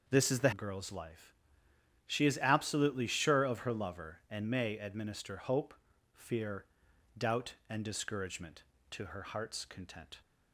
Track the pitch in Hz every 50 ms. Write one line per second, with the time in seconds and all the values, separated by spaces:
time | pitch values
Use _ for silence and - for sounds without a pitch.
0 | _ _ 127 135 - - 135 120 113 135 98 - 107 101 95 95 92 - 101 90
1 | 82 80 82 - - - _ _ _ _ - _ _ _ _ _ _ _ _ _
2 | _ - - - 147 143 131 - - 131 143 151 - - - 147 143 143 127 131
3 | 120 104 - - - 156 147 135 139 131 120 104 - 127 117 107 104 90 87 85
4 | 82 80 - - _ _ 107 104 104 110 123 131 120 107 107 107 104 101 98 110
5 | 110 107 101 - - - 98 95 - - 131 143 165 - - - _ _ _ _
6 | _ _ _ - - - 120 113 107 104 101 95 - _ _ _ _ _ _ _
7 | _ _ _ 107 117 113 113 123 127 - - _ _ _ 113 110 104 107 101 -
8 | - - 107 101 95 90 - - 90 78 76 - - _ _ _ _ _ - -
9 | 107 87 98 101 90 - - 107 113 113 - - - - - 98 92 - - 85
10 | 71 - - - _ _ _ _ _ _